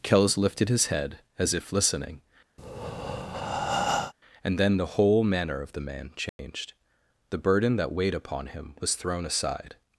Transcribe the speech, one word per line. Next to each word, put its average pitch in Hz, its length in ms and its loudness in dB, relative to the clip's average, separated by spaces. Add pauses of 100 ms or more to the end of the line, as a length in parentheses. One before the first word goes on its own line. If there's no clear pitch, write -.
Kells 101 340 6
lifted 101 320 2
his 120 180 2
head, 73 320 -4 (180)
as 87 160 0
if 85 180 -4
listening, 80 500 0 (2250)
and 92 140 0
then 98 180 4
the 87 180 -2
whole 107 300 6
manner 87 360 0
of 71 120 -10
the 82 80 -8
man 69 360 -10
changed. - 580 -10 (560)
The 90 80 -4
burden 101 380 4
that 85 160 -2
weighed 92 220 2
upon 69 340 -6
him 71 320 -12
was - 160 -2
thrown 87 280 -4
aside. - 520 -4 (220)